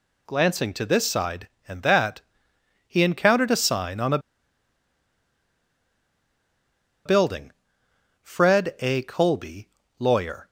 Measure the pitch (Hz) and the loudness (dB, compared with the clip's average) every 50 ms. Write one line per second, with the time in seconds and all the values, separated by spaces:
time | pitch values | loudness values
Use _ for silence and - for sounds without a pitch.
0 | _ _ _ _ _ - 135 139 160 185 175 - 127 104 92 - 113 107 165 233 | _ _ _ _ _ -6 0 2 2 2 2 -2 -4 -4 -4 -6 -2 0 0 0
1 | - - - 110 90 87 85 87 - _ _ _ _ - 95 90 - 143 196 180 | 0 -2 -2 -2 -2 -4 -6 -10 -14 _ _ _ _ -14 -14 -4 0 2 2 2
2 | 113 107 - - _ _ _ _ _ _ _ _ _ _ _ _ _ _ - 175 | 0 -2 -8 -12 _ _ _ _ _ _ _ _ _ _ _ _ _ _ 0 0
3 | 170 175 170 - - 202 226 247 254 233 240 - - - 123 98 90 87 92 107 | 2 2 0 2 4 4 4 4 2 0 0 0 0 -2 -2 -2 -4 -6 -6 -4
4 | 117 131 147 143 - _ _ _ _ _ _ _ _ _ _ _ _ _ _ _ | -2 -2 -2 -2 -4 _ _ _ _ _ _ _ _ _ _ _ _ _ _ _
5 | _ _ _ _ _ _ _ _ _ _ _ _ _ _ _ _ _ _ _ _ | _ _ _ _ _ _ _ _ _ _ _ _ _ _ _ _ _ _ _ _
6 | _ _ _ _ _ _ _ _ _ _ _ _ _ _ _ _ _ _ _ _ | _ _ _ _ _ _ _ _ _ _ _ _ _ _ _ _ _ _ _ _
7 | _ - 190 202 185 139 98 76 73 69 _ _ _ _ _ _ _ _ _ _ | _ 2 2 2 2 0 -2 -10 -12 -16 _ _ _ _ _ _ _ _ _ _
8 | _ _ _ _ _ - - - 175 180 196 202 185 165 - - 131 127 131 131 | _ _ _ _ _ -18 0 2 4 4 4 2 0 -2 -8 -4 -4 -2 -2 -2
9 | 127 - - - 170 180 151 101 - 80 82 98 107 _ _ _ _ _ _ _ | -4 -6 -2 0 0 0 0 -2 -6 -14 -16 -16 -18 _ _ _ _ _ _ _
10 | 120 127 123 104 90 82 - - - _ | 0 2 2 2 0 -4 -10 -12 -16 _